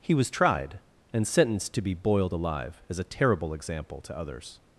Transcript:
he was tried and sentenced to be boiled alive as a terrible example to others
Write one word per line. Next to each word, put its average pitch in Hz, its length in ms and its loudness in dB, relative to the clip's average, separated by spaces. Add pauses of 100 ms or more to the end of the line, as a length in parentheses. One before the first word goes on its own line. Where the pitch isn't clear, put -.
he 170 120 4
was 131 160 2
tried 78 480 0 (340)
and 110 140 2
sentenced 113 480 2
to 120 60 0
be 95 120 -2
boiled 95 400 2
alive 82 560 -4
as 90 120 -6
a 90 40 -4
terrible 87 480 0
example 76 480 -8
to - 160 -12
others 71 460 -12 (160)